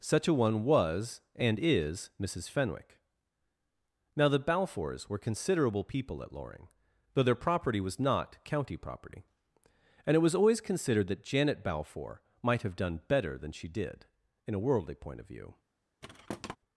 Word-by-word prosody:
Such 155 -1 +2
a 170 - +6
one 110 -5 +3
was, 115 - +2
and 115 -3 +2
is, 95 - +1
Missus 95 -3 -6
Fenwick. - - -3 1.1
Now 145 -1 +6
the 145 0 +4
Balfours 165 - -2
were 105 0 -5
considerable 115 - +1
people 135 +3 -6
at - - -15
Loring, 70 -4 -14 0.4
though 135 - +4
their 125 -1 +4
property 140 -5 0
was 95 -1 -5
not 135 -1 0
county 140 - -3
property; - - -14 0.8
and 145 - +6
it 160 - +7
was 165 +1 +5
always 215 +4 +6
considered 160 - 0
that 100 - -4
Janet 140 -1 +1
Balfour 80 -5 -7 0.2
might 120 -1 +2
have 100 -5 -5
done 85 -4 -4
better 80 - +1
than 75 +4 -11
she 90 - -11
did, 80 - -7 0.4
in - - -3
a - - -3
worldly - - +1
point - - -13
of - - -18
view. - - -16
120 Hz, 155 wpm, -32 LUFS, 95-150 Hz, 1.1 s, it